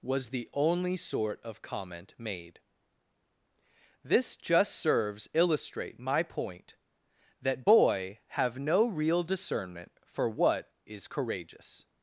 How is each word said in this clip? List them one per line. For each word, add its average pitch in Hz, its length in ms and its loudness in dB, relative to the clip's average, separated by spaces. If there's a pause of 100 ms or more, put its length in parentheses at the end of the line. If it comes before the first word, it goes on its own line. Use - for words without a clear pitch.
was 127 280 -2
the 120 240 -6
only 175 440 0
sort 110 460 -2
of 113 180 -12
comment 92 560 -10
made. 92 420 -8 (1400)
This 202 320 2
just 170 400 2
serves 107 580 0
illustrate 156 680 0
my 135 240 0
point, 107 520 -8 (680)
that 127 240 -2
boy 110 640 4
have 123 300 0
no 160 300 2
real 165 360 0
discernment 101 680 -4 (140)
for 127 240 -2
what 113 420 2 (140)
is 107 220 -8
courageous. - 760 -6 (180)